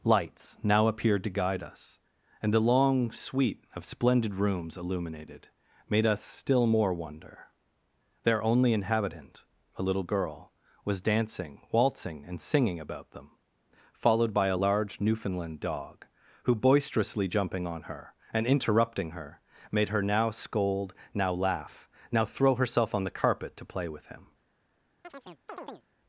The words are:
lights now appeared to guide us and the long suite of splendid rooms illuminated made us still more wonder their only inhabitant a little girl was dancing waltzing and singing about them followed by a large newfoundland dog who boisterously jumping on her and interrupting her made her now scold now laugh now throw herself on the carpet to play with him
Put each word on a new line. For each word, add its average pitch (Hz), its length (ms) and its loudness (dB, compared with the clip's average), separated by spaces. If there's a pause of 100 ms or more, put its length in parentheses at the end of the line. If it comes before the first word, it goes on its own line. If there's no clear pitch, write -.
lights 101 600 0
now 107 240 4
appeared 110 380 2
to 107 40 -2
guide 95 320 -2
us - 380 -16 (420)
and 107 100 2
the 110 80 4
long 127 520 4
suite - 520 -2 (120)
of 82 100 -8
splendid 120 480 2
rooms 95 420 -2
illuminated 82 760 -6 (380)
made 110 200 4
us 107 160 2
still - 420 2
more 110 260 4
wonder 80 600 -10 (720)
their 113 180 2
only 120 320 4
inhabitant 101 720 -4 (300)
a 98 80 -4
little 95 180 0
girl 90 520 -4 (320)
was 101 160 -2
dancing 107 720 -2
waltzing 92 540 0
and 87 160 -8
singing 107 380 0
about 76 320 -12
them - 260 -18 (560)
followed 113 400 2
by 101 140 2
a 95 100 2
large 101 460 0
newfoundland 92 580 -2
dog 73 480 -8 (380)
who 123 100 2
boisterously 117 720 2
jumping 92 400 -2
on 87 160 -8
her - 320 -14 (180)
and 113 140 0
interrupting 113 640 2
her 78 300 -12 (280)
made 107 200 0
her 104 120 0
now 107 300 2
scold 98 600 -2 (200)
now 95 200 0
laugh 90 560 -4 (220)
now 113 140 2
throw 135 300 2
herself 117 400 0
on 98 80 0
the 92 80 -4
carpet - 460 -2
to - 80 -14
play 87 240 -6
with 76 180 -12
him - 220 -20 (1800)